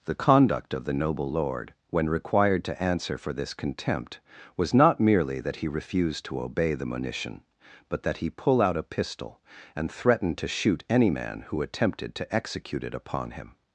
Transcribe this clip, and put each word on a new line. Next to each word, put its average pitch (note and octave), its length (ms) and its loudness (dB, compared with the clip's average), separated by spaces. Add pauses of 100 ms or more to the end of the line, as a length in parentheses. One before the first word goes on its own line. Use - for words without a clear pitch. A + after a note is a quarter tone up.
The D#2 100 -2
conduct C3+ 580 4
of C2 120 -6
the C#2 80 -2
noble C#2+ 380 -2
lord, C2+ 420 -4 (160)
when D#2+ 200 0
required G2 560 2
to - 160 -6
answer F2 360 -2
for D2 160 -8
this C#2 200 -6
contempt, - 680 -6 (380)
was E2+ 160 0
not D3 260 6
merely E2+ 400 4
that - 180 -4
he E2 100 -4
refused D#2 580 -2
to C2+ 160 -6
obey D#2 320 -2
the C2 120 -6
monition, B1 560 -6 (460)
but - 160 -6
that E2 140 -2
he E2+ 120 -4
pull B2+ 320 2
out F#2 160 2
a D#2+ 60 -4
pistol, - 560 -6 (360)
and E2 160 -4
threatened G#2 480 2
to D#2+ 80 -4
shoot - 420 0
any A#2 220 6
man A1 400 -4
who D2 140 -4
attempted - 520 -2
to - 200 -6
execute - 500 -4
it A#1+ 100 -8
upon B1+ 380 -6
him. - 240 -14 (180)